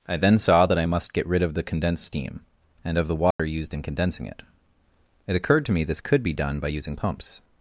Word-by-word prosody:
I - - -3
then 105 +3 +5
saw 90 -3 +7
that 90 -2 +1
I 80 - 0
must 85 +1 -1
get - - -2
rid 90 +1 0
of 85 -3 0
the 85 +2 -4
condensed 85 0 0
steam - - -4 0.5
and 85 -1 -4
of 85 -2 +1
the 80 - -3
water 85 0 +1
used 80 0 -5
in 75 - -7
condensing 85 +4 -2
it. - - -15 0.8
It - - -1
occurred 145 - +2
to 115 - -1
me 85 -4 +1
this - - +1
could 145 -2 +1
be 85 -8 -3
done 75 0 -4
by 70 0 -5
using 75 0 -4
pumps. - - -3
85 Hz, 245 wpm, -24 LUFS, 80-90 Hz, 0.8 s, saw